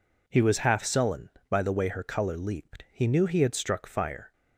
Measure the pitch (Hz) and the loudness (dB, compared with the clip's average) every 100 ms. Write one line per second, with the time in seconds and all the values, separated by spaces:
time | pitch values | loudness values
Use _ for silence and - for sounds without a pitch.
0 | _ _ _ 131 110 107 127 110 - 135 | _ _ _ 4 4 4 2 0 0 0
1 | 120 71 - _ _ 98 98 98 95 95 | 0 -2 -10 _ _ 0 0 0 -2 -4
2 | - - 98 82 95 90 _ - - - | -6 -4 -4 -4 -6 -8 _ -20 -20 -2
3 | 120 147 185 175 131 - - 95 - - | 2 2 2 2 2 0 -4 -4 -4 -4
4 | 78 64 - _ _ | -4 -6 -16 _ _